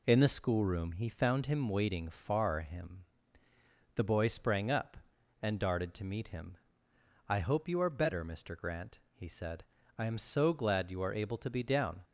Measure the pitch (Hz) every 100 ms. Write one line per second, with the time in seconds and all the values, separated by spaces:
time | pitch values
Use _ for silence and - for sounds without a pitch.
0 | - 120 139 - - 110 101 87 85 85
1 | 113 - 123 131 135 151 120 98 104 90
2 | 82 - - 107 104 78 76 87 87 92
3 | - _ _ _ _ _ _ _ _ -
4 | 104 107 113 - 120 101 107 135 - -
5 | - _ _ _ 107 104 95 90 90 -
6 | 95 104 110 82 87 90 _ _ _ _
7 | _ _ - 101 85 156 165 175 180 131
8 | 156 87 82 78 - 82 87 85 98 -
9 | _ _ 87 - 85 82 - _ _ -
10 | 113 113 - 147 156 156 107 95 92 92
11 | 92 104 104 117 127 127 123 139 107 87
12 | -